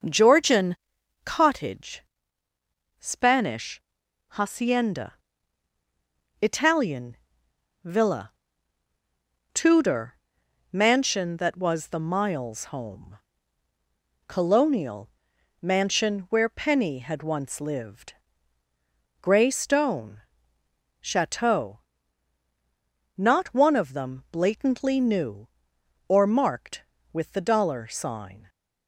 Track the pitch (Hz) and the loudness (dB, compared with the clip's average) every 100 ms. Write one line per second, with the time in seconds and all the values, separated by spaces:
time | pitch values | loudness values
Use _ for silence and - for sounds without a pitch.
0 | - - 220 311 - 226 185 180 _ _ | -4 4 6 6 6 2 2 -6 _ _
1 | _ _ - - 311 - 117 98 - - | _ _ -10 2 2 2 -8 -10 -16 -18
2 | _ _ _ _ _ _ _ _ _ _ | _ _ _ _ _ _ _ _ _ _
3 | - - 247 262 180 113 - - _ _ | -12 0 2 2 0 -6 -10 -14 _ _
4 | _ _ _ - 202 - 240 247 233 147 | _ _ _ -6 -6 -4 -2 0 -2 -4
5 | 104 _ _ _ _ _ _ _ _ _ | -10 _ _ _ _ _ _ _ _ _
6 | _ _ _ _ 214 - 311 330 208 131 | _ _ _ _ -4 2 2 2 0 -4
7 | 120 120 _ _ _ _ _ _ 175 190 | -10 -18 _ _ _ _ _ _ -4 0
8 | 220 127 104 _ _ _ _ _ _ _ | 2 0 -8 _ _ _ _ _ _ _
9 | _ _ _ _ _ - 330 330 226 123 | _ _ _ _ _ 0 4 4 4 -2
10 | 113 _ _ _ _ _ _ 180 214 262 | -6 _ _ _ _ _ _ 2 4 4
11 | 262 202 175 170 175 180 180 165 - 165 | 0 -4 -4 -2 -4 0 -2 -2 -4 -6
12 | 160 185 208 156 120 110 - 139 113 95 | -2 -2 -2 -4 -6 -10 -12 -10 -10 -14
13 | 87 98 _ _ _ _ _ _ _ _ | -20 -20 _ _ _ _ _ _ _ _
14 | _ _ - - 175 214 302 247 131 104 | _ _ -8 -2 4 4 4 0 -4 -8
15 | 101 _ _ _ _ _ 170 190 196 - | -14 _ _ _ _ _ 0 0 0 0
16 | 214 202 180 220 226 - 302 277 185 131 | -2 -4 -2 0 0 -2 0 0 0 -4
17 | 123 151 156 151 135 - 147 143 110 101 | -8 -6 -4 -6 -6 -8 -6 -6 -8 -16
18 | - _ _ _ _ _ _ _ _ _ | -20 _ _ _ _ _ _ _ _ _
19 | _ _ 180 202 254 - - 285 294 156 | _ _ 2 4 4 0 0 0 0 -2
20 | 107 101 _ _ _ _ _ _ _ _ | -8 -18 _ _ _ _ _ _ _ _
21 | - 190 165 - 240 190 104 110 _ _ | -4 -2 -2 -2 0 0 -2 -14 _ _
22 | _ _ _ _ _ _ _ _ _ _ | _ _ _ _ _ _ _ _ _ _
23 | _ - 202 302 370 247 302 277 143 135 | _ -2 2 2 0 4 4 4 0 -6
24 | 131 131 _ 165 185 220 269 247 269 269 | -8 -10 _ 0 0 0 -2 0 0 0
25 | 247 202 131 101 110 _ _ _ _ _ | 2 0 -2 -8 -20 _ _ _ _ _
26 | _ 196 202 240 247 120 - - _ _ | _ 2 4 2 0 -4 -12 -18 _ _
27 | _ 160 160 196 175 220 185 127 110 - | _ -8 -4 -4 0 2 0 -4 -8 -8
28 | 143 110 95 101 107 _ _ _ | -8 -8 -12 -18 -20 _ _ _